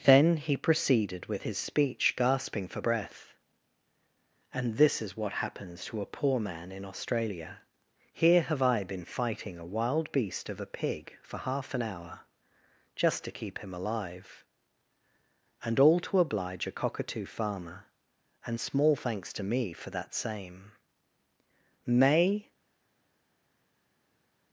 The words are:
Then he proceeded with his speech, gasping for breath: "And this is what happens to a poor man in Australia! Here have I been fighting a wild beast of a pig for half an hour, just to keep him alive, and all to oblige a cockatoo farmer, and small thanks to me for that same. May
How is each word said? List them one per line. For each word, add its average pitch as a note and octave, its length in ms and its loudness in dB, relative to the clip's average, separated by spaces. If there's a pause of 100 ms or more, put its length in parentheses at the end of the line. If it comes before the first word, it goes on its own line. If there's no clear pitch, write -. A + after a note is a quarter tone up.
Then D3+ 340 8
he C#3+ 200 -2
proceeded G#2+ 680 2
with G#2 160 -4
his A2 160 -4
speech, - 580 0
gasping B2 500 0
for G#2+ 140 -8
breath: A2+ 560 -2 (1200)
"And B2 220 -2
this C#3+ 260 6
is F#2+ 140 -8
what G#2+ 280 -4
happens F#2 420 -8
to A2 140 -6
a G2 120 -6
poor C3+ 260 2
man F2+ 320 -4
in F#2+ 140 -8
Australia! G2 800 -4 (500)
Here E3+ 300 6
have C#3 200 0
I A#2+ 220 4
been F#2 200 -6
fighting A2 540 -4
a E2+ 160 -8
wild B2+ 380 0
beast G#2+ 360 -2
of G2 120 -8
a G2+ 60 -6
pig F#2+ 540 -6
for - 180 -10
half C3+ 360 -4
an B2+ 80 -2
hour, F2 380 -6 (760)
just - 300 0
to - 80 -6
keep - 260 -8
him F#2+ 160 -8
alive, F#2+ 680 -6 (1200)
and A2+ 160 2
all D#3 200 8
to F#3+ 200 2
oblige F#2+ 480 -2
a F#2 40 -6
cockatoo - 540 -4
farmer, F#2+ 600 -6 (600)
and A#2 140 -4
small D3 340 2
thanks A2+ 380 -4
to - 100 -6
me G#2+ 300 -2
for - 180 -10
that F#2 240 -6
same. G2 600 -8 (1120)
May D#3 680 4 (2000)